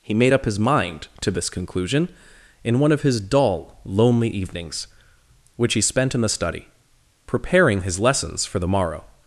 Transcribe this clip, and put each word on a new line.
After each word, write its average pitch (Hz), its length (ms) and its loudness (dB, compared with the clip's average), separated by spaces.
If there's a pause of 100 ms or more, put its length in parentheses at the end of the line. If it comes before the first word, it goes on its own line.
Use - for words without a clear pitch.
He - 120 -6
made 123 200 4
up 131 140 2
his 104 120 -2
mind 104 500 -2 (120)
to - 100 -2
this - 200 -4
conclusion 92 580 -2 (560)
in 120 160 2
one 151 120 4
of 143 100 0
his 123 180 2
dull, 101 640 0
lonely 117 460 4
evenings, 85 580 -8 (680)
which 117 180 0
he 107 80 0
spent 127 320 0
in 120 80 0
the 113 60 0
study, 82 400 -6 (580)
preparing 127 560 2
his 92 160 -4
lessons 101 480 0
for - 140 -4
the 87 80 -2
morrow. 87 400 -2 (180)